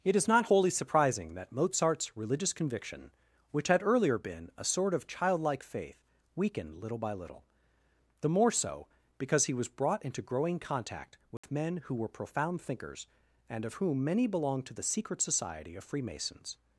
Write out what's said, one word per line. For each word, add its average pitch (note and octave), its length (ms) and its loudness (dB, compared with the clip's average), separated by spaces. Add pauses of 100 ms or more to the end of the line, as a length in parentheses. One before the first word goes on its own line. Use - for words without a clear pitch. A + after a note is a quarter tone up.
It F#3+ 120 4
is G3+ 120 4
not A3+ 200 6
wholly G3 240 6
surprising A#2+ 640 2
that F2+ 180 -10
Mozart's D#3+ 640 0
religious C3 380 0
conviction, A2+ 580 -6 (400)
which D3 160 -2
had F3+ 140 6
earlier G#3 360 4
been E2 380 -8
a - 80 -10
sort F3+ 300 0
of C#3+ 140 -4
childlike D#3+ 540 0
faith, D#2 360 -8 (380)
weakened F2+ 420 -4
little A2 200 -6
by A2 140 -2
little, D#2+ 320 -10 (800)
the D3 80 2
more F#3 220 6
so D2 360 -4 (300)
because C#3 280 4
he D3 80 0
was B2 140 0
brought E3 340 0
into B2+ 200 -6
growing D3+ 360 0
contact G2+ 600 -6 (140)
with - 200 -10
men D#3+ 320 -2
who C#3 100 -4
were A2+ 140 -2
profound D#3 540 -4
thinkers D#2+ 460 -8 (420)
and A2+ 160 -4
of A2 80 -6
whom C#3+ 280 0
many F#3+ 240 2
belonged C#3+ 420 -2
to - 60 -14
the G2+ 80 -10
secret - 380 -4
society E2 560 -4
of F#2+ 80 -10
Freemasons. - 720 -6 (240)